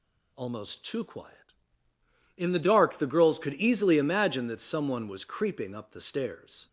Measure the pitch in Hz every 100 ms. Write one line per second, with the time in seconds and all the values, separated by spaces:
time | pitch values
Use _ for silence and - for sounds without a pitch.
0 | _ _ _ - 123 117 101 - - 226
1 | 208 - - - _ _ _ _ _ _
2 | _ _ _ - 175 175 156 220 220 -
3 | 139 156 160 - 143 135 226 220 196 151
4 | 143 190 196 135 120 113 - 156 143 120
5 | 107 95 - - 208 - 98 104 104 95
6 | - 139 123 82 - - -